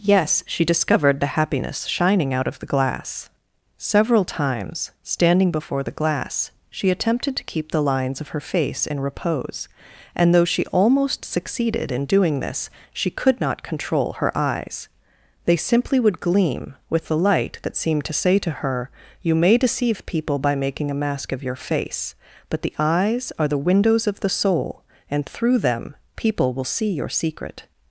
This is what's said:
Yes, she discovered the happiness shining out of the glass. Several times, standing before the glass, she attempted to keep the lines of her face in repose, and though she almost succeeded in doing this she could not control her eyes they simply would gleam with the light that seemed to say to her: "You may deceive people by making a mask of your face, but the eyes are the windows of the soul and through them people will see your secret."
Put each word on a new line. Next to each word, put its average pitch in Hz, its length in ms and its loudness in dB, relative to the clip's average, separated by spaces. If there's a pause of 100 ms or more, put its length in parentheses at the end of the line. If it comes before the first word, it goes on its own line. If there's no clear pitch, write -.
Yes, 196 440 4
she - 180 0
discovered 147 540 2
the 143 180 0
happiness 139 480 -2
shining 175 480 2
out 127 140 0
of 127 100 -6
the - 80 -10
glass. - 640 -2 (480)
Several 214 480 2
times, 127 640 -4 (140)
standing 180 480 4
before 147 320 -4
the - 80 -6
glass, - 580 -4 (220)
she - 180 -2
attempted 233 480 0
to - 60 -8
keep - 280 -6
the 151 120 0
lines 135 360 0
of 147 100 -8
her 156 100 -4
face - 480 -2
in 143 120 -4
repose, 139 680 -4 (460)
and 175 180 6
though 175 120 6
she 170 220 -2
almost 269 560 2
succeeded - 680 -4
in 131 160 -2
doing 170 320 4
this - 320 -6 (200)
she - 200 -4
could - 280 2
not 143 240 -2
control 147 540 -2
her - 200 0
eyes 135 520 -4 (560)
they 175 100 4
simply 247 460 2
would 208 180 4
gleam 175 560 0 (140)
with 160 180 0
the 156 100 0
light 165 440 0
that - 160 -6
seemed 151 280 -2
to - 80 -8
say 185 260 2
to 160 200 -4
her: 127 320 -4 (300)
"You 165 120 0
may 175 240 6
deceive 240 480 0
people 151 340 -2
by 143 160 0
making 139 360 -2
a 139 80 -2
mask 143 320 -4
of 135 120 -4
your 127 120 -4
face, - 600 -4 (340)
but - 140 -2
the - 160 -4
eyes 185 580 0
are 151 100 0
the 143 100 0
windows 202 500 2
of 202 140 -4
the 196 80 0
soul - 540 -2 (280)
and 147 140 0
through 247 340 0
them 127 360 -2 (200)
people 156 380 0
will 131 120 -4
see - 260 -2
your 143 180 -4
secret." - 560 -6 (240)